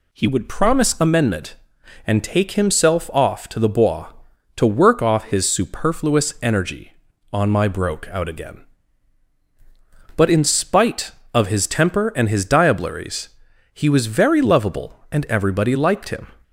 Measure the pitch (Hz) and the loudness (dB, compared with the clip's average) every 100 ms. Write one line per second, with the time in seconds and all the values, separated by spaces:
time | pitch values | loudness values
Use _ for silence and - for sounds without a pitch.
0 | _ - 156 131 - - 202 269 240 - | _ -4 -2 -2 -4 0 2 4 2 2
1 | 160 165 131 82 - - _ _ - - | 2 2 2 -2 -10 -20 _ _ -20 -10
2 | - 107 - 202 196 - 208 - 160 165 | -2 0 0 -2 0 0 0 2 2 2
3 | - 139 117 104 - 110 110 110 107 80 | -2 0 0 -2 -10 -2 0 2 2 0
4 | - - - _ _ - 117 104 202 233 | -12 -20 -20 _ _ 0 0 4 2 4
5 | 117 110 - 98 - - - - 156 170 | 0 0 0 -2 -2 -4 -6 -4 -4 -2
6 | 156 147 - - 117 107 87 69 - _ | 0 0 -2 -6 -2 -2 -4 -10 -18 _
7 | _ _ _ 101 104 104 104 92 90 78 | _ _ _ -2 0 2 0 0 -4 -4
8 | - 95 85 76 71 - - _ _ _ | -10 -8 -8 -8 -14 -16 -20 _ _ _
9 | _ _ _ _ _ _ - - _ - | _ _ _ _ _ _ -20 -20 _ -20
10 | - - 165 160 147 - - 185 226 - | -12 0 4 4 2 -2 2 2 2 -2
11 | - - - 120 98 104 - - 170 202 | -12 -16 -2 0 2 0 -2 0 0 0
12 | 220 175 110 107 95 143 170 98 85 82 | -2 -2 0 0 2 2 4 0 -4 -8
13 | - - - - _ _ _ - 151 139 | -10 -12 -12 -20 _ _ _ -4 2 2
14 | 113 110 240 320 247 160 104 - - - | 0 0 2 2 4 2 2 -6 -12 -18
15 | - 147 - 110 98 95 107 135 156 202 | -6 -4 -2 0 0 0 0 0 0 -2
16 | - - - - _ | -6 -10 -12 -20 _